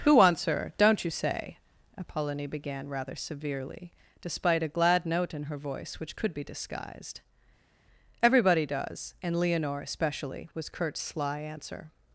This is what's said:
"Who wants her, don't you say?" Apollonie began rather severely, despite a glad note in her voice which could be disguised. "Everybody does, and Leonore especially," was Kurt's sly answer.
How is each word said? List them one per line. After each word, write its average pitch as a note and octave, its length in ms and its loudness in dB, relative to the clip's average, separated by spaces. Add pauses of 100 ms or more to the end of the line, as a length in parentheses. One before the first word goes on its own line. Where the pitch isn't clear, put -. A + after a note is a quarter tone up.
"Who D4+ 120 8
wants F#3 300 8
her, D#3+ 320 -2
don't G#3 280 6
you E3+ 60 -2
say?" - 480 -4 (380)
Apollonie D3 500 -4
began C#3+ 420 -6
rather C#3 260 -6
severely, C#3+ 760 -6 (280)
despite E3 440 0
a D#3 40 -2
glad E3+ 380 2
note E3+ 280 0
in D3 100 -6
her D3 140 -6
voice C#3+ 420 -8
which - 160 -10
could G3 180 -2
be D3 100 -6
disguised. - 800 -10 (1000)
"Everybody F#3+ 440 6
does, - 560 -6
and E3+ 180 0
Leonore D#3+ 420 0
especially," C#3+ 720 -4
was D#3+ 160 -6
Kurt's - 320 -4
sly D3 380 -4
answer. D#3 520 -10 (240)